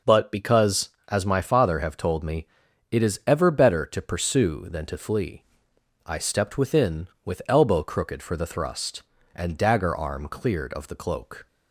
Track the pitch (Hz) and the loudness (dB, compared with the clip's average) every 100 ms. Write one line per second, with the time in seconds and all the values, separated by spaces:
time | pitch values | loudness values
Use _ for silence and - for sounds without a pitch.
0 | - 110 - 101 - 113 104 95 - _ | 6 4 4 -8 2 4 4 0 -4 _
1 | - 104 92 95 - 123 120 80 82 - | -4 -4 0 -2 2 2 2 0 -4 -2
2 | 87 80 78 80 - _ _ _ _ 117 | -2 -2 -4 -8 -8 _ _ _ _ 0
3 | 110 95 - 151 180 143 - 82 - - | 2 0 0 4 4 6 4 4 -4 -8
4 | - 90 - 139 95 71 87 85 78 87 | -6 -4 0 2 2 -2 -8 -10 -8 -10
5 | - 107 85 - _ _ _ _ _ _ | -4 -2 -4 -10 _ _ _ _ _ _
6 | - 80 - - 104 - 135 156 104 80 | -10 -6 -2 -2 -2 -2 2 2 2 -2
7 | 85 _ - 92 - 135 135 85 - - | -10 _ -10 -8 2 4 4 2 0 -4
8 | 80 - - 78 78 - 69 - - - | -4 -8 -8 -6 -4 -4 -6 -6 -10 -12
9 | _ _ _ - 87 80 104 113 90 - | _ _ _ -8 -6 0 2 2 0 -2
10 | 76 69 73 - 123 85 65 - - - | -4 -6 -10 -6 -4 -4 -6 -10 -12 -8
11 | - 71 - - - _ _ | -6 -6 -8 -20 -20 _ _